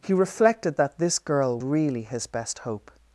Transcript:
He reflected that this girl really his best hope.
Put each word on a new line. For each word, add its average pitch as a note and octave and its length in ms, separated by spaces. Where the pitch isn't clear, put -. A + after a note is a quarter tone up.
He F#3+ 100
reflected F#3+ 640
that C#3+ 200
this E3+ 220
girl C3 440
really C#3 400
his A2+ 240
best - 320
hope. G#2+ 320